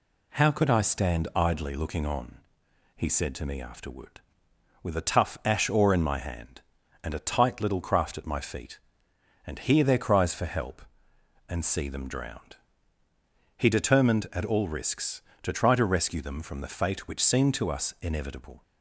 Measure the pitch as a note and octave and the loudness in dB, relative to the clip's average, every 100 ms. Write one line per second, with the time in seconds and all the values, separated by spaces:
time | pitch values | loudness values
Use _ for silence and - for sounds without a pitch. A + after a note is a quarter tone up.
0 | _ _ _ - D3+ D3 C#3+ A2+ G2+ - | _ _ _ 2 2 4 4 4 2 0
1 | F#2 E2+ D#2+ - E2+ D#2 D2 C#2 D#2 E2 | 2 2 0 2 2 0 -4 -4 -4 -2
2 | D2+ C#2+ A#1+ - _ _ _ _ _ - | -2 -4 -8 -16 _ _ _ _ _ -6
3 | D#2+ - D#2+ B1+ C#2+ C#2 B1+ A#1+ - B1+ | -4 0 -2 -4 -6 -6 -10 -12 -14 -14
4 | A#1 - _ _ _ _ _ _ G2 E2 | -16 -20 _ _ _ _ _ _ -6 -4
5 | - B2+ G#2+ - G#2+ G#2+ - G#2+ G2+ F2+ | 2 2 2 -2 -2 0 2 4 4 4
6 | D#2 C#2 C2+ A#1 A1+ - _ _ _ _ | 2 -2 -8 -12 -16 -20 _ _ _ _
7 | E2 D2+ - - B2 - G#2 F#2+ - F2+ | -8 -6 -4 2 2 2 -2 -2 0 0
8 | E2 - D#2 C#2+ - C#2+ A#1+ - _ _ | 0 -8 -6 -6 -6 -12 -12 -18 _ _
9 | _ _ _ _ - C#2+ - D3+ C3+ B2 | _ _ _ _ -12 -8 2 4 6 2
10 | - G2+ F2+ - E2+ D#2+ C2 - - _ | 4 4 4 0 -4 -4 -6 -12 -20 _
11 | _ _ _ _ - F2 - - C#2 C2+ | _ _ _ _ -6 -4 -2 -4 -4 -6
12 | C2 B1+ A#1 A#1+ _ - _ _ _ _ | -6 -8 -10 -14 _ -20 _ _ _ _
13 | _ _ _ _ _ _ A#2+ G#2+ - C3+ | _ _ _ _ _ _ 4 4 4 6
14 | B2+ A2 G2 F#2 - G#2+ F#2+ D2+ - - | 6 4 0 -4 0 0 0 -4 -6 -8
15 | - - _ _ - - A#2 B2 G#2+ F2+ | -10 -12 _ _ -6 2 4 4 4 2
16 | - E2+ C#2+ C#2+ - C#2 C#2 - F#2 G2 | 0 -4 -6 -8 -8 -8 -8 -2 -2 -2
17 | - - - B2+ C#3 C3 F#2 C#2+ - - | -8 -2 2 4 2 2 -2 -2 -6 -6
18 | F2 D#2 C#2 C2 C2 C2 _ _ | -4 -4 -4 -10 -16 -20 _ _